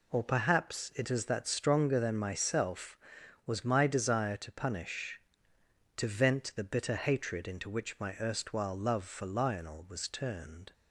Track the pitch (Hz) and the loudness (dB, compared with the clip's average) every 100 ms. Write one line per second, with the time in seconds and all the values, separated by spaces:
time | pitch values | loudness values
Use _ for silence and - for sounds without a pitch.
0 | _ 123 113 127 117 170 - - - - | _ -2 2 2 4 4 2 -10 -6 -6
1 | 113 123 - 117 - - - 147 147 131 | -2 -2 0 -2 -2 0 4 4 6 4
2 | 117 110 101 95 - 160 95 90 - - | 2 0 0 -2 0 2 2 -2 -12 -18
3 | - - - - - 113 120 131 143 135 | -20 -20 -20 -12 -4 -2 4 6 6 4
4 | 117 113 104 101 - - 139 95 82 - | 4 2 2 -2 -8 -4 -2 -2 -6 -8
5 | - - _ _ _ _ _ _ _ - | -8 -12 _ _ _ _ _ _ _ -6
6 | 117 101 131 135 - - 98 123 - 120 | -4 4 6 4 -2 -6 -2 -2 0 0
7 | - 135 - 87 95 90 104 110 - - | 2 2 0 -4 -6 -8 -4 -4 -4 -6
8 | 101 98 113 107 - 110 98 95 110 113 | -6 -2 -2 -2 -4 -2 -2 0 2 0
9 | 95 - 95 101 131 98 80 78 87 87 | -2 -8 -4 0 0 0 -6 -12 -10 -8
10 | - - 131 92 78 80 92 _ _ | -8 -4 -4 -4 -10 -14 -18 _ _